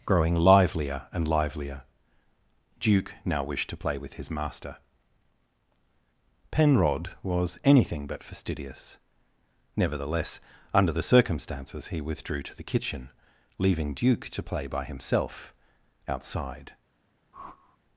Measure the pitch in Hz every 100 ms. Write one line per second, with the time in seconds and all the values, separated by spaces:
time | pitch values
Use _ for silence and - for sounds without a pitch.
0 | - 90 82 85 87 98 90 82 71 69
1 | - 87 78 78 76 73 71 69 - _
2 | _ _ _ _ _ _ _ _ 113 98
3 | 95 - - 76 69 69 - - 78 71
4 | 69 - 71 78 73 - 76 - _ _
5 | _ _ _ _ _ _ _ _ _ _
6 | _ _ _ _ _ - 151 127 80 71
7 | 78 - 92 90 90 - 135 143 90 78
8 | 71 73 - - - 76 69 - - -
9 | _ _ _ _ _ _ _ - 85 71
10 | 71 82 73 - - - _ 101 92 80
11 | - 123 120 80 - 69 69 78 - 80
12 | 76 78 - 73 - - - 120 - 69
13 | 64 _ _ _ _ - 95 82 76 69
14 | 123 123 - - - 78 69 67 67 67
15 | - 117 69 - - _ _ _ _ _
16 | - 65 - 87 67 69 69 - _ _
17 | _ _ _ - - - _ _ _